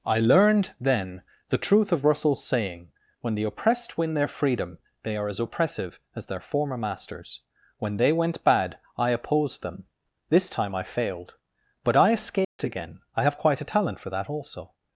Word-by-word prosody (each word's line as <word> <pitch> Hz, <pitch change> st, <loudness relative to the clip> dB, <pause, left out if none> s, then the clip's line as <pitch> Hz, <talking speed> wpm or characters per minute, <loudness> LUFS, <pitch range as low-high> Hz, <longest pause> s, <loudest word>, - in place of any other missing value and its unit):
"I 110 Hz, -, +2 dB
learned 190 Hz, -, +5 dB
then 95 Hz, -9 st, -1 dB, 0.3 s
the -, -, +1 dB
truth 205 Hz, 0 st, +3 dB
of 165 Hz, -5 st, +1 dB
Russell's 150 Hz, -1 st, +3 dB
saying: 90 Hz, -8 st, -1 dB, 0.3 s
'When 115 Hz, -2 st, -3 dB
the 105 Hz, -, -2 dB
oppressed 230 Hz, -, 0 dB
win 160 Hz, -1 st, 0 dB
their 145 Hz, -1 st, +2 dB
freedom 120 Hz, -, -2 dB, 0.2 s
they 110 Hz, -, -3 dB
are 105 Hz, 0 st, -2 dB
as 105 Hz, -1 st, -4 dB
oppressive 115 Hz, -, -3 dB, 0.2 s
as -, -, -7 dB
their -, -, -6 dB
former 145 Hz, -3 st, -2 dB
masters.' 110 Hz, -3 st, -6 dB, 0.4 s
When 105 Hz, -1 st, -4 dB
they 125 Hz, +5 st, +5 dB
went 165 Hz, +1 st, 0 dB
bad, -, -, +3 dB, 0.2 s
I 120 Hz, 0 st, +2 dB
opposed 145 Hz, +3 st, 0 dB
them. -, -, -9 dB, 0.4 s
This 180 Hz, +3 st, +4 dB
time 100 Hz, -, -2 dB
I 95 Hz, 0 st, -3 dB
failed. 95 Hz, -7 st, -5 dB, 0.5 s
But -, -, +2 dB
I 220 Hz, -, +7 dB
escaped 205 Hz, -3 st, -1 dB
again. 85 Hz, -1 st, -6 dB
I -, -, +1 dB
have 145 Hz, +1 st, +2 dB
quite 150 Hz, -1 st, +2 dB
a -, -, -5 dB
talent 210 Hz, +4 st, 0 dB
for -, -, -9 dB
that 95 Hz, +1 st, -4 dB
also. 150 Hz, 0 st, -8 dB
135 Hz, 180 wpm, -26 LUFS, 105-165 Hz, 0.5 s, I